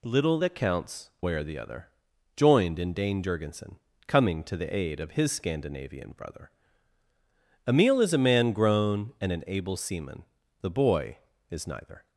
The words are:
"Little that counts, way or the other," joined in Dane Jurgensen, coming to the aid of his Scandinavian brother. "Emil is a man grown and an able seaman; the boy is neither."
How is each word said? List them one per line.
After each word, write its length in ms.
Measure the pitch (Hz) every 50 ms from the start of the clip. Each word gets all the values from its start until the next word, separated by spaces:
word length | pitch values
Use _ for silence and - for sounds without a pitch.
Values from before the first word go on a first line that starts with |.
| -
"Little 360 | 120 117 139 143 160 160
that 180 | 156 180 180 180
counts, 540 | - 117 98 90 87 - - - - - _ _ _
way 120 | - 90 82
or 100 | 76 78
the 140 | 73 76
other," 320 | 65 55 - 60 64 - _ _ _ _ _ _ _ _ _ _
joined 440 | - 143 151 147 120 92 85 82 80
in 140 | 87 90 85
Dane 280 | 98 101 101 101 95
Jurgensen, 580 | 90 95 87 78 76 76 - - - - 90 _ _ _ _ _ _
coming 360 | - - 143 127 98 80 80 78
to 120 | - 98
the 180 | 82 85 - -
aid 260 | 101 92 80 76 73
of 120 | 78 78
his 200 | - 147 156 139
Scandinavian 840 | - - - 90 80 76 71 73 71 67 67 67 - 67 - - -
brother. 380 | _ - - - - - - _ _ _ _ _ _ _ _ _ _ _ _ _ _ _ _ _ _ _ _ _ _ _
"Emil 320 | 123 123 147 208 254 277 254
is 140 | 233 175 170
a 40 |
man 360 | 139 131 127 123 120 120 120 104
grown 580 | 104 110 107 107 104 104 104 104 104 104 117 - _
and 120 | 101 92
an 120 | 87 82 -
able 300 | - 95 98 90 95 95
seaman; 480 | 87 - - 95 85 73 67 - - - _ _ _ _ _ _ _
the 80 | - 92
boy 480 | 85 131 139 123 92 78 64 53 - _ _ _ _ _ _ _
is 180 | 85 80 -
neither." 380 | 87 69 52 - - - - _ _ _